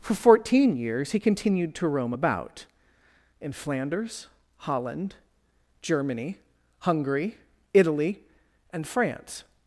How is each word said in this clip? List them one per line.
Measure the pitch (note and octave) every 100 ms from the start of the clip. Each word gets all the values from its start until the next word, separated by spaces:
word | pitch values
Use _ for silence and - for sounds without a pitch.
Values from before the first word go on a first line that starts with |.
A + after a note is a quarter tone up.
For | -
fourteen | G#3+ A#3+ A3 - B3+ C#4
years | C3 A#2 A#2 C#3+
he | G#3
continued | A3 G3+ G#3+ F#3 E3+
to | - E3
roam | C#3+ A#2+
about, | B2 D#3+ F#2+ A#1 - - _ _ _ _ _ _ _
in | D3
Flanders, | - D3 C3 C#3 F3 A3+ - - _ _ _
Holland, | - C3 B2 C#3+ F#3+ - _ _ _ _ _ _
Germany, | - D3+ C#3 A#2 C#3 G3 _ _ _ _
Hungary, | F#3 D#3+ C3+ C#3 F#3+ - _ _ _
Italy, | G3 E3 D3 D#3 G#3 _ _ _ _ _
and | E3+ D3+
France. | A#3+ G3+ - - - - _